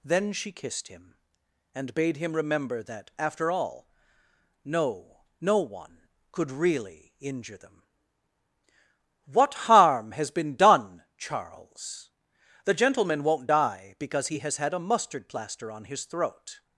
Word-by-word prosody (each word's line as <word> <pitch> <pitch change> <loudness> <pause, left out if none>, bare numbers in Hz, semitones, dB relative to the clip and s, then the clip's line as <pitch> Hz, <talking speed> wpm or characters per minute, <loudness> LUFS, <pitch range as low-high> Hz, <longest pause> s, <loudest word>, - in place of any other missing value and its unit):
Then 190 +5 0
she 205 +1 -5
kissed - - -7
him, 90 -2 -23 0.6
and 130 -1 -8
bade 165 -1 0
him 165 +1 -5
remember 150 -6 -2
that, 105 -3 -14
after 155 +2 -2
all, 185 - -5 0.8
no 465 -2 -3 0.3
no 205 +4 +4
one 100 - -9 0.3
could 165 -6 -4
really 135 - -2
injure 135 -5 -10
them. - - -27 1.4
What 275 - +2
harm 165 - +8
has 150 +4 -4
been 150 -5 -4
done, 90 -7 +6
Charles? - - -10 0.6
The 200 - +3
gentleman 220 - +2
won't 155 -4 0
die 100 -10 +1
because 145 -2 -3
he 150 - -5
has 150 0 -3
had 145 +3 -2
a 180 - -3
mustard 225 +6 -3
plaster - - -9
on 110 -1 -14
his 140 -1 -8
throat. 415 - -6
150 Hz, 135 wpm, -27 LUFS, 125-175 Hz, 1.4 s, harm